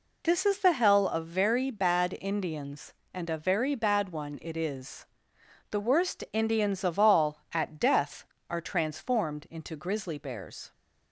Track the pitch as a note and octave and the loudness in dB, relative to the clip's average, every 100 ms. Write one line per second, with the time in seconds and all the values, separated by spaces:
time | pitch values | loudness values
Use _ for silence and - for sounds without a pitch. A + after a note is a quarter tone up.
0 | _ _ - F4 G4+ G4 F#4 C4+ A3 G3+ | _ _ 0 2 2 2 2 4 4 4
1 | G3 E3 E3 F3 G3+ A#3+ C4 G#3+ F3+ F3 | 4 -2 -2 0 2 2 -2 0 0 2
2 | F3+ - G3 G3+ F#3 D#3 C#3+ D3 - _ | 0 -2 -4 -2 -2 -4 -6 -10 -14 _
3 | _ - E3+ D#3+ E3+ G3 C4+ C4 G#3 G3+ | _ -8 -4 -2 0 2 0 0 0 0
4 | G3 E3 D3 D3 E3 D#3+ D#3+ C3+ C3 - | 0 -4 -6 -6 -6 -2 -2 -4 -10 -16
5 | - _ _ _ - - _ G#3 G#3 D4 | -20 _ _ _ -20 -20 _ -2 2 2
6 | F4+ - - A3 A3 A3+ G3+ F#3+ F#3 E3 | 2 -6 -4 -2 2 2 2 2 0 4
7 | G#3+ F3+ D3+ - _ E3 D3+ D3+ B3 B3 | 6 6 4 -2 _ -4 -4 0 2 2
8 | C#3 - - _ _ E3+ - F#3 D#3 D3+ | 0 -8 -20 _ _ -8 -2 -2 -2 -4
9 | - B3 E3 D3 - D#3+ - D#3 F3 G#3 | -2 0 0 -4 -10 -12 -8 -8 -4 -4
10 | F#3 D3 C#3 A2+ D#2 - - _ _ _ | -4 -6 -6 -6 -8 -12 -18 _ _ _
11 | _ | _